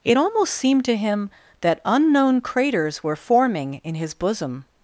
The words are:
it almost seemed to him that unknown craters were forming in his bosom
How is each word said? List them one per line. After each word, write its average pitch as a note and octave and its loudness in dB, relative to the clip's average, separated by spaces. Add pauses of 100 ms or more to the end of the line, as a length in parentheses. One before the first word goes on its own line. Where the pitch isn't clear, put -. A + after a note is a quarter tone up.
it A#3+ 2
almost G4 0
seemed C4 0
to A#3 0
him G#3 -2 (300)
that E3+ 0
unknown C4+ 2
craters A#3+ -2
were D3+ -2
forming G3 0
in D#3+ -6
his D#3+ -6
bosom D3+ -4 (200)